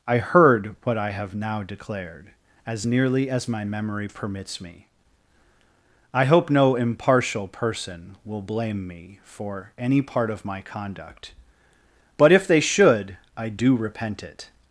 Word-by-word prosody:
I 120 0 +2
heard 120 - +5
what 120 -2 -1
I 105 -1 -3
have 100 -1 -8
now 105 0 -6
declared 95 -4 -12 0.3
as 115 0 -6
nearly 130 +2 +1
as 125 -2 -3
my 110 -3 -5
memory 105 0 -6
permits 95 -2 -9
me. 90 +1 -18 1.3
I 130 +1 +3
hope 170 +4 +5
no 135 -2 +5
impartial 120 -2 0
person 95 -3 -7
will 105 -1 -9
blame 105 -2 -6
me 90 +3 -18
for 100 -1 -12
any 130 +3 +1
part 120 -4 -3
of 105 -3 -10
my 95 -1 -8
conduct; 100 -5 -13 0.8
but 150 +2 +8
if 190 +1 +7
they 165 -4 +5
should, 110 - +4 0.2
I 115 0 -7
do 120 +5 +2
repent 110 -2 -6
it. - - -16
110 Hz, 145 wpm, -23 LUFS, 100-125 Hz, 1.3 s, but